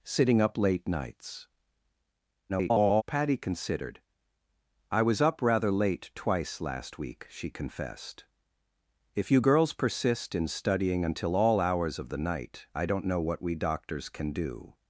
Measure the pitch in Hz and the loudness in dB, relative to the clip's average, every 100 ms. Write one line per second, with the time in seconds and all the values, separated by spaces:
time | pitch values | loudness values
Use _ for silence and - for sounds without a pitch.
0 | - - 127 117 107 - 101 92 - 82 | -4 2 6 6 4 4 2 2 0 -2
1 | 62 - - - - _ _ _ _ _ | -4 -10 -16 -16 -18 _ _ _ _ _
2 | _ _ _ _ _ 95 92 113 104 104 | _ _ _ _ _ -2 2 4 4 4
3 | - 147 147 135 - 85 - 78 64 - | 0 -2 0 -2 -2 -4 -4 -6 -6 -12
4 | _ _ _ _ _ _ _ _ _ 104 | _ _ _ _ _ _ _ _ _ 2
5 | 113 104 151 160 120 113 104 98 104 90 | 2 4 2 2 2 2 2 2 2 0
6 | - - - 90 78 - 76 64 - - | -8 -6 0 0 -2 -6 -6 -6 -10 -8
7 | 67 58 - - 85 - 71 - 67 52 | -10 -10 -18 -10 -10 -6 -8 -6 -8 -8
8 | - - _ _ _ _ _ _ _ _ | -16 -18 _ _ _ _ _ _ _ _
9 | _ - - 131 127 147 160 - 123 - | _ -4 4 4 6 4 2 0 -2 0
10 | 127 117 - 90 82 - - 95 92 90 | -2 -2 -4 -4 -2 -2 0 2 2 0
11 | 85 80 87 92 113 107 90 90 82 - | 0 -2 0 2 2 2 2 0 -2 -4
12 | 67 71 82 80 58 - - 73 87 98 | -8 -4 -4 -4 -8 -16 -12 -6 -2 -2
13 | 87 90 82 85 87 80 82 78 - 76 | 0 0 -2 -2 -4 -2 -2 -2 -6 -10
14 | - - 76 76 76 58 - _ | -10 -6 -4 -2 -4 -6 -14 _